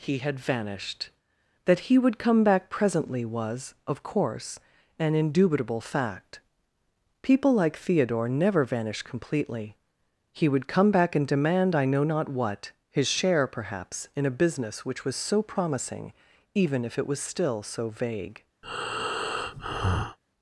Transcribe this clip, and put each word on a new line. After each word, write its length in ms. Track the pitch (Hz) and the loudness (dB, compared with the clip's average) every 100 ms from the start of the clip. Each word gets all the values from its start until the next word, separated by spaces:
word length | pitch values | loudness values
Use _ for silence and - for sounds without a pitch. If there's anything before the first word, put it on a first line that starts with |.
He 160 | - 139 | -4 -4
had 220 | 143 135 | -4 -4
vanished; 720 | 139 123 107 98 - - - _ _ _ _ _ | -2 -2 -2 -8 -10 -10 -14 _ _ _ _ _
that 160 | - 180 | 2 2
he 180 | - 254 | 6 4
would 180 | 247 220 | 4 2
come 260 | 233 226 | 4 6
back 280 | 214 190 - | 6 4 0
presently 520 | - 202 175 127 123 | 0 2 2 -2 -4
was, 520 | 117 117 110 123 - _ | -4 -4 -4 -6 -10 _
of 160 | - 143 | -6 -6
course, 560 | - 214 139 123 - - _ _ _ - | -2 0 0 -2 -12 -16 _ _ _ -2
an 160 | 160 | 0
indubitable 680 | 156 156 151 190 143 120 113 | 2 2 4 4 2 -2 -6
fact; 600 | - 151 120 90 _ - _ _ _ _ _ _ _ _ | -4 -4 -4 -6 _ -20 _ _ _ _ _ _ _ _
people 320 | - 269 277 | 2 4 4
like 240 | 240 160 - | 4 2 0
Theodore 500 | - 170 120 117 117 | 0 2 2 0 0
never 380 | 131 196 180 | 2 2 2
vanish 380 | 127 120 110 101 | 0 -2 -4 -6
completely. 760 | - 117 - 151 - 117 107 - _ _ _ _ _ | -8 -12 -4 -4 -2 -8 -10 -16 _ _ _ _ _
He 160 | - 156 | 0 2
would 180 | 135 - | 2 0
come 220 | 190 208 | 4 6
back 240 | 196 175 | 6 4
and 140 | 151 143 | 2 2
demand 480 | 139 151 185 185 | 2 4 4 4
I 100 | 160 | 2
know 180 | 135 139 | 2 2
not 240 | 151 156 156 | 2 0 -2
what, 440 | 131 113 101 - _ _ | -2 -2 -4 -12 _ _
his 180 | - 127 | -2 0
share, 380 | - 185 165 | 0 2 2
perhaps, 640 | 127 - 107 98 90 - - | 0 -4 -8 -8 -8 -12 -8
in 100 | - | -2
a 80 | 139 | -2
business 500 | 127 170 147 110 - | 2 0 2 -6 -6
which 220 | 131 127 | -8 -6
was 100 | 135 | -6
so 280 | - - 208 | -6 0 0
promising 680 | 214 - 170 131 - 104 110 - _ _ _ | 0 -2 -2 -2 -4 -8 -10 -16 _ _ _
even 280 | 202 175 135 | 0 2 0
if 140 | 117 - | -2 -4
it 80 | |
was 140 | 131 143 | -4 -4
still 420 | - - 165 110 | -6 -2 -2 -2
so 280 | - - 113 | -6 -6 -6
vague. 540 | 110 120 110 90 113 _ _ - - - - - - - - - - - - 92 87 101 - _ _ | -4 -6 -4 -8 -12 _ _ -12 -8 -6 -6 -6 -6 -6 -6 -8 -10 -10 -4 -2 0 -4 -10 _ _